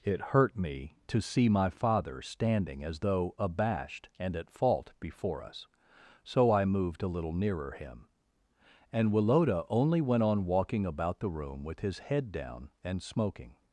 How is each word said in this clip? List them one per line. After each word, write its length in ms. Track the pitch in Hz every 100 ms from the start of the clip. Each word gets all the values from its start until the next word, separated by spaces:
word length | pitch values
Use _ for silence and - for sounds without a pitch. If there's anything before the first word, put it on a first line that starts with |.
It 180 | - 92
hurt 360 | - 135 131 101
me 380 | 85 67 69 _ -
to 120 | 117
see 280 | - - 120
my 200 | 101 95
father 520 | - 117 110 73 65
standing 640 | - - 113 107 82 67
as 160 | 76 80
though 360 | 101 95 90 -
abashed 720 | 101 85 110 85 65 - - _
and 160 | 92
at 160 | 82 85
fault 420 | - 107 90 - _
before 440 | 85 - 98 71
us, 240 | 52 - - _ _ - - -
so 280 | - 131 120
I 140 | 104
moved 380 | 98 98 90 85
a 40 | 98
little 260 | 87 82
nearer 400 | 85 104 87 69
him, 340 | - 67 60 - _ _ _ _ _ _ - _
and 180 | 113 110
Woloda 540 | 107 107 147 156 87 -
only 320 | 117 147 170
went 220 | 135 120
on 220 | 107 104
walking 400 | 90 92 95 110
about 340 | 92 73 85 90
the 100 | 107
room 360 | 78 71 69
with 160 | 73 80
his 180 | 104 92
head 320 | - 143 123
down, 400 | 85 64 60 69 _
and 200 | 87 92
smoking. 520 | - - 104 - 62 - _